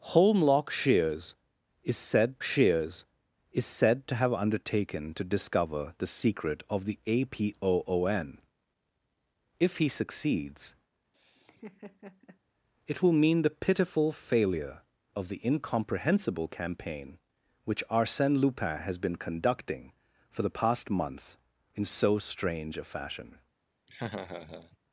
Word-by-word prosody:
"Holmlock 165 -6 +6
Shears 80 - +2 0.5
is - - +1
said 120 +4 +4
Shears 80 -1 +2 0.5
is - - 0
said 125 +4 +3
to 130 - -2
have 125 0 +2
undertaken 100 -7 -2
to 100 - -5
discover 85 -6 -1
the - - -3
secret 75 -1 0
of 100 -2 -3
the 105 -2 -4
'APOON.' 100 - -1 1.2
"If 175 +1 +3
he 155 -4 +2
succeeds, 70 - -2 2.1
it 150 +4 -6
will 180 -2 +7
mean 160 +2 +5
the 150 0 +1
pitiful 170 -4 +1
failure 105 - -1 0.3
of 100 -2 -6
the 100 +3 -7
incomprehensible 125 - 0
campaign 85 -5 -8 0.5
which - - -2
Arsène 135 +5 +3
Lupin 120 - 0
has 90 +3 -5
been 85 -1 -3
conducting 85 0 -3 0.4
for - - -4
the - - -3
past - - 0
month - - -4 0.4
in 105 - -3
so 105 0 +3
strange 85 -6 -3
a - - -8
fashion." - - -10
105 Hz, 110 wpm, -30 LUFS, 85-140 Hz, 2.1 s, will